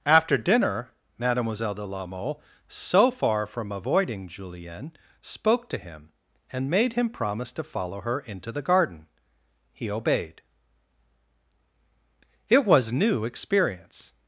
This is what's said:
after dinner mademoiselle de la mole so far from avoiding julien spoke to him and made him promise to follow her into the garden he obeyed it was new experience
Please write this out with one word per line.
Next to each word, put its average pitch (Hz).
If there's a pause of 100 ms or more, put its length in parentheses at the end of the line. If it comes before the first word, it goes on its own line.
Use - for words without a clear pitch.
after 156
dinner 127 (300)
mademoiselle 113
de 104
la 95
mole 95 (260)
so 220
far 110
from 104
avoiding 104
julien 90 (280)
spoke -
to 131
him 80 (400)
and 131
made 226
him 240
promise 110
to -
follow 95
her 120
into 101
the 135
garden 139 (680)
he 107
obeyed 110 (2000)
it 247
was 131
new 143
experience 123 (140)